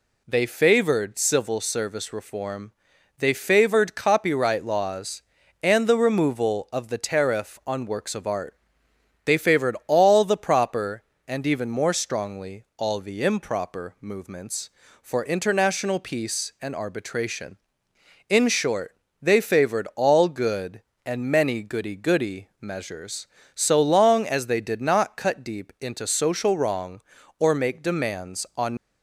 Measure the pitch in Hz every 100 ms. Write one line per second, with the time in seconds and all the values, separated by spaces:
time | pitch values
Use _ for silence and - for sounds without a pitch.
0 | _ _ - 120 120 - 156 226 180 120
1 | 104 - - 143 110 110 - 120 107 104
2 | - 107 - 104 98 101 104 _ _ _
3 | _ _ 135 131 - 196 220 220 208 -
4 | 208 214 185 139 120 110 113 104 98 95
5 | 98 - _ _ _ _ 170 220 226 233
6 | 233 208 151 120 113 104 - 127 113 117
7 | - 156 143 107 104 - - 135 113 104
8 | - 110 104 101 87 _ _ _ _ _
9 | _ _ - 156 170 156 131 110 - 156
10 | 190 208 196 208 - 139 120 117 101 107
11 | _ _ - 131 143 139 120 117 160 175
12 | - 120 101 98 95 98 _ - 110 104
13 | 98 98 156 208 - 107 90 95 87 _
14 | 101 98 92 90 101 - - _ _ _
15 | - 123 120 180 214 190 196 185 196 190
16 | - 127 110 - - _ 135 98 107 101
17 | - 120 117 - - 92 _ _ _ _
18 | _ _ _ 214 240 - 139 104 87 _
19 | _ _ 147 214 214 165 131 110 101 -
20 | 131 151 175 131 117 101 92 107 _ _
21 | - 123 127 156 147 117 104 117 104 98
22 | 143 170 113 95 101 _ 104 95 - 85
23 | 98 - - _ _ - - 151 147 175
24 | 220 226 214 139 120 117 107 110 135 190
25 | - - 196 - 120 104 95 _ 127 117
26 | 107 - 151 175 214 185 123 95 92 95
27 | _ _ _ _ 160 151 127 127 160 170
28 | 120 98 92 92 - - 117 117 _ _